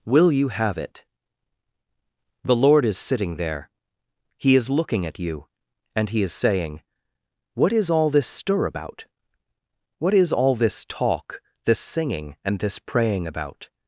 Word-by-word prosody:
Will 155 +9 +5
you 140 -1 +1
have 110 -4 -3
it? - - -10 1.4
The 125 - +2
Lord 140 +3 +5
is 105 -4 +1
sitting 100 -10 0
there; 80 -4 -6 0.7
He 135 -1 +3
is 130 -1 +2
looking 135 - -2
at 80 - -11
you, 80 -4 -7 0.5
and 110 -1 -1
He 110 -1 -1
is 90 -4 0
saying, 80 -6 0 0.7
"What 195 - +1
is 210 -6 +1
all 160 -1 +2
this 145 -4 +2
stir 195 0 +2
about? - - -11 0.9
What 185 +6 -1
is 180 -4 +4
all 130 +1 +2
this 115 -2 +1
talk, - - -5 0.2
this 115 -2 +4
singing, 75 - 0
and 100 -1 -3
this 105 -1 +2
praying 105 -7 -2
about? 75 -3 -10
115 Hz, 150 wpm, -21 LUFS, 90-145 Hz, 1.4 s, Will